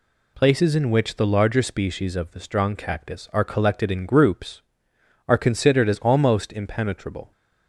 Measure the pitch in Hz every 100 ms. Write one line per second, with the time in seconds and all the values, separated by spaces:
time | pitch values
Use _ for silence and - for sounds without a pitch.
0 | _ _ _ - 139 139 170 151 135 110
1 | 110 - 104 101 107 123 120 - 95 -
2 | 95 87 85 92 - 104 101 101 - 85
3 | - 87 - 104 104 - 104 101 98 92
4 | 92 135 127 85 - - _ _ _ _
5 | _ _ - 117 131 113 147 131 107 101
6 | 117 139 139 107 - 107 101 - 107 95
7 | - - - _ _ _